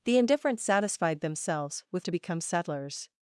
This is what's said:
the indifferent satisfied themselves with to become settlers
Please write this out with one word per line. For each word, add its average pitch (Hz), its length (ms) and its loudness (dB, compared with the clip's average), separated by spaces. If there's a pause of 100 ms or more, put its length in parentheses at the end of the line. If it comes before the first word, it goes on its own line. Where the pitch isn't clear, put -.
the 240 140 6
indifferent 247 420 4
satisfied 196 600 0
themselves 156 680 -4
with 180 160 -4
to - 100 -4
become 170 320 -4
settlers 147 680 -4 (240)